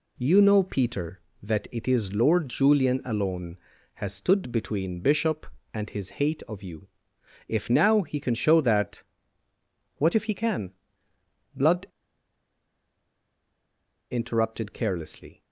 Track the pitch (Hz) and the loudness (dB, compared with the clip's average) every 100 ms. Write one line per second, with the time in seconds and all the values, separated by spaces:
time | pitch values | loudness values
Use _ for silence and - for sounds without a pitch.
0 | _ - 127 196 202 202 190 - 123 101 | _ -6 2 4 6 4 2 0 0 0
1 | 85 90 _ _ 104 107 - 117 127 123 | -6 -10 _ _ -2 -2 -2 -6 0 0
2 | 98 101 131 175 139 - 139 147 131 127 | 0 2 2 2 0 2 4 4 2 0
3 | 127 107 98 90 87 90 _ _ _ - | -2 -2 -2 -2 -6 -10 _ _ _ -8
4 | 98 - - 190 147 117 - 104 95 90 | -6 -2 0 0 0 -4 -2 -4 -2 -2
5 | 113 151 160 156 - - _ 110 104 107 | 0 0 0 -4 -8 -16 _ -6 -4 -6
6 | 95 - 147 160 - 101 92 80 - _ | -6 -2 -2 -2 -10 -10 -8 -10 -14 _
7 | _ _ _ - - 107 - 131 196 220 | _ _ _ -20 -4 -4 2 2 4 2
8 | 160 147 - 117 - 165 127 107 101 - | 0 -4 -2 0 4 4 4 2 0 -8
9 | _ _ _ _ _ _ _ _ _ _ | _ _ _ _ _ _ _ _ _ _
10 | 156 214 - 196 226 156 95 _ _ _ | 0 2 -2 -2 -2 -2 -6 _ _ _
11 | _ _ _ _ _ 131 143 180 - _ | _ _ _ _ _ 0 0 0 -6 _
12 | _ _ _ _ _ _ _ _ _ _ | _ _ _ _ _ _ _ _ _ _
13 | _ _ _ _ _ _ _ _ _ _ | _ _ _ _ _ _ _ _ _ _
14 | _ 123 113 117 113 - 110 - 110 87 | _ -6 -2 0 0 -2 -8 -4 -2 -2
15 | 80 - 78 82 _ | -6 -10 -14 -20 _